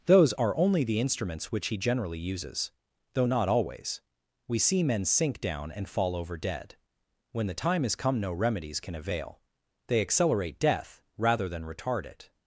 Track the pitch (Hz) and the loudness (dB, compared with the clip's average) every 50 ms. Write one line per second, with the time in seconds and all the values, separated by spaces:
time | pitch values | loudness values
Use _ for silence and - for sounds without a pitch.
0 | _ - 185 196 165 123 - - 120 104 95 143 175 202 196 170 131 110 107 107 | _ 8 8 8 8 6 4 2 2 2 2 2 2 2 4 2 2 2 2 0
1 | 123 139 - - 110 90 80 82 - - - 104 - - 113 98 - 117 123 127 | 0 0 -2 -2 -2 -4 -4 -6 -6 -4 -4 -4 -2 -4 -4 -2 0 0 0 0
2 | 104 85 85 82 85 90 95 90 73 67 - - - - _ _ _ _ _ _ | -2 -4 -4 -4 -4 -4 -4 -4 -6 -8 -6 -6 -8 -8 _ _ _ _ _ _
3 | _ _ _ 131 127 123 127 123 101 90 107 120 104 67 62 58 - - - - | _ _ _ 0 2 2 4 2 4 4 4 2 2 0 -6 -8 -10 -10 -10 -10
4 | _ _ _ _ _ _ _ _ _ - 120 113 - - 190 185 175 143 117 101 | _ _ _ _ _ _ _ _ _ -2 0 2 2 2 2 2 2 2 2 0
5 | 95 - - - 165 147 120 - - 95 80 73 73 78 78 101 98 - - 113 | 0 0 0 2 0 0 0 -2 -4 -4 -4 -4 -6 -6 -6 -6 -8 -4 -2 0
6 | 95 92 90 87 85 82 87 80 - 98 85 65 - - - _ _ _ _ _ | 0 0 0 -2 -4 -6 -6 -4 -4 -4 -4 -4 -8 -14 -20 _ _ _ _ _
7 | _ _ _ _ _ _ - 117 110 95 95 - - 165 180 175 139 110 - - | _ _ _ _ _ _ -4 -2 -2 -2 -4 -2 -2 0 0 2 0 -2 -2 -2
8 | - 131 135 113 101 95 87 85 107 120 113 92 76 76 76 - - - 85 80 | 0 0 0 0 -2 -2 -2 0 0 0 0 -2 -4 -6 -8 -8 -8 -8 -8 -6
9 | 78 95 92 82 73 - - _ _ _ _ _ _ _ _ _ _ - 123 113 | -4 -4 -4 -4 -4 -8 -12 _ _ _ _ _ _ _ _ _ _ 0 0 0
10 | 101 - - - 175 165 123 104 90 82 - _ - 151 117 78 - - - - | 0 0 0 2 2 2 2 2 0 -2 -2 _ 2 2 2 0 -4 -14 -20 -20
11 | _ _ _ - 110 117 117 113 101 90 85 82 80 80 78 - - 127 127 104 | _ _ _ 0 2 2 2 2 -2 -4 -4 -6 -8 -8 -10 -6 -4 -4 -4 -4
12 | 78 65 - _ - _ _ _ _ | -4 -8 -16 _ -20 _ _ _ _